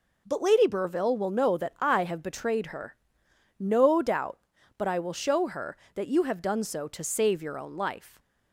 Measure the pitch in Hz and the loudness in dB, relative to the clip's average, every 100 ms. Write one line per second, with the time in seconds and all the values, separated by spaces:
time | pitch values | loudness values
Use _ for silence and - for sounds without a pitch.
0 | _ _ 202 269 359 440 392 196 185 175 | _ _ -6 -2 4 6 6 2 -2 0
1 | 208 247 190 208 262 175 170 _ 285 226 | 0 0 0 2 2 2 -2 _ 0 2
2 | 175 170 180 - 233 226 202 - 104 _ | 0 -4 -8 -6 -2 -2 -4 -10 -12 _
3 | _ _ _ _ _ _ 196 220 269 320 | _ _ _ _ _ _ 0 6 6 6
4 | 247 160 131 - _ _ _ _ 196 180 | 2 -2 -4 -10 _ _ _ _ -2 -2
5 | 175 170 - 302 320 170 92 - - - | -4 -4 0 2 0 -4 -10 -12 -12 -8
6 | - 294 285 190 185 220 214 156 151 - | 0 0 0 -2 -2 -2 -4 -6 -8 -8
7 | 160 - 220 175 151 143 147 151 190 - | -6 2 2 2 -4 -8 -10 -6 -6 -6
8 | - - _ _ _ | -18 -20 _ _ _